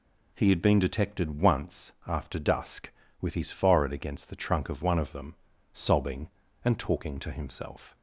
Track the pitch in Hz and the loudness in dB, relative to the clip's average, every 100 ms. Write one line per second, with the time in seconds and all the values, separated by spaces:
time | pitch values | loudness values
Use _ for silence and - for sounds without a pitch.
0 | _ _ _ - 101 87 104 104 92 - | _ _ _ 2 4 6 6 6 4 0
1 | 98 - 82 73 92 71 76 - - _ | -2 -2 -4 4 4 4 -2 -6 -6 _
2 | - 78 - 82 73 69 - - - _ | -6 -6 -4 -2 0 0 -2 -10 -10 _
3 | _ _ 87 90 80 - 95 85 69 71 | _ _ -4 -4 -6 0 4 4 2 -4
4 | 76 71 - - - 82 71 71 90 85 | -6 -8 -12 -12 -2 -2 -2 -4 0 0
5 | 73 71 69 - _ _ _ - - 78 | -2 -8 -14 -18 _ _ _ -4 2 2
6 | 69 65 78 _ _ _ 123 120 - 82 | 2 -8 -10 _ _ _ -2 -2 -2 -2
7 | 78 71 - 67 71 - - - - _ | -2 -8 -8 -6 -8 -8 -12 -14 -20 _